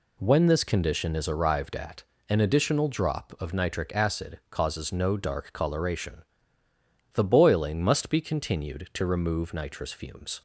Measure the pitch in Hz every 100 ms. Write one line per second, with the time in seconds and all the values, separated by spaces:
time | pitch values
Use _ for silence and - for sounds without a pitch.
0 | _ _ 98 147 170 160 - 101 82 73
1 | 85 80 78 76 80 76 71 - 85 -
2 | _ _ - 107 104 143 - 151 147 -
3 | 85 - - - 87 95 90 - 76 104
4 | 107 - - - _ - 80 80 76 90
5 | 92 104 80 71 - - 78 76 87 85
6 | - 80 - _ _ _ _ _ _ _
7 | _ - 95 123 170 90 76 80 90 139
8 | - 160 - 151 - 87 76 76 82 -
9 | 90 90 85 82 82 82 73 - 73 -
10 | 69 - - -